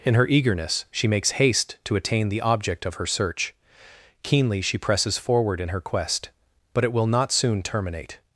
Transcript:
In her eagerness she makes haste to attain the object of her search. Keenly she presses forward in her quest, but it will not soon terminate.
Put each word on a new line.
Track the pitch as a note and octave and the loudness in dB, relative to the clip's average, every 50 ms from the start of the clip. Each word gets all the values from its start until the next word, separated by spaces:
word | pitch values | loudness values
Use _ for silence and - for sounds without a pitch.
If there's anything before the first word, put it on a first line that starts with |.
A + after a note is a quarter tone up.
| - | 4
In | C3 A#2 | 4 4
her | A#2 B2 | 4 6
eagerness | - C3+ D3 C3 B2 G2 E2+ D#2+ - - - - _ | 6 4 4 4 4 0 0 -2 -4 -4 -6 -6 _
she | - - - | -6 -2 0
makes | A2 G#2+ G#2 - - | 2 2 2 0 -2
haste | - - C#3 C3 A2 - - - - _ _ | 2 4 4 4 4 0 -2 -4 -10 _ _
to | - G#2+ | -2 -2
attain | G2 - - A2+ A2 A2 G2+ | -2 0 0 -2 0 0 -2
the | G2 A2 | -2 -2
object | A2+ A2+ A#2 G#2+ G#2 G2+ F2 - - | 0 0 0 0 0 -6 -6 -4 -6
of | F#2 - | -8 -6
her | - F2+ | -6 -6
search. | - - - G#2 F2 - - - - _ _ _ _ _ - - - - - - _ _ _ - | -4 -2 -2 -2 -2 -2 -4 -6 -8 _ _ _ _ _ -20 -20 -20 -20 -20 -20 _ _ _ -2
Keenly | - D3 C#3+ C3+ A#2 G#2 F#2+ | 2 2 2 4 2 0 -2
she | F#2 - - | -2 -4 -4
presses | G#2+ - - G#2 F#2+ - A2 - | -2 0 0 0 2 0 -2 -4
forward | - - - B2 A#2+ A#2 G#2 F#2 E2+ | -4 0 0 2 2 2 0 -2 -2
in | F2+ E2+ | -4 -4
her | F#2+ F#2+ | -6 -6
quest, | - - - F#2+ D#2+ - - - - - _ _ _ _ _ _ _ _ _ | -6 -4 -4 -4 -2 -2 -4 -6 -6 -12 _ _ _ _ _ _ _ _ _
but | A#2+ A#2 | 0 0
it | A#2 A#2+ | 2 0
will | A#2 A2+ | 0 2
not | A2+ A#2 B2 C3+ C3 | 2 2 2 2 0
soon | - - - B2 A2 G2+ | 0 0 2 2 0 0
terminate. | F2+ - - G#2+ F#2+ F2 E2 D#2+ - - - - _ _ _ | -2 -4 -4 -4 -4 -4 -8 -10 -12 -14 -18 -20 _ _ _